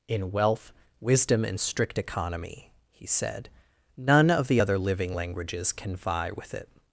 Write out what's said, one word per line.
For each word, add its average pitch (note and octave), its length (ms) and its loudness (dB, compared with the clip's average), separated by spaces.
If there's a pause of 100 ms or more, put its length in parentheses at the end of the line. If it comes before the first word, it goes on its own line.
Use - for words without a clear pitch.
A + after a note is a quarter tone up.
"In F#2+ 240 -4
wealth, G#2+ 420 0 (280)
wisdom A#2+ 420 4
and G2+ 160 -4
strict - 400 -2
economy," E2+ 720 -6 (220)
he - 120 -20
said, G#2+ 440 -4 (480)
"none D3 340 6
of D3 160 2
the B2 140 6
other G2 180 4
living F#2 400 -2
languages F2 580 -4
can F#2 240 -8
vie F2 360 -4
with - 200 -12
it." - 160 -10 (240)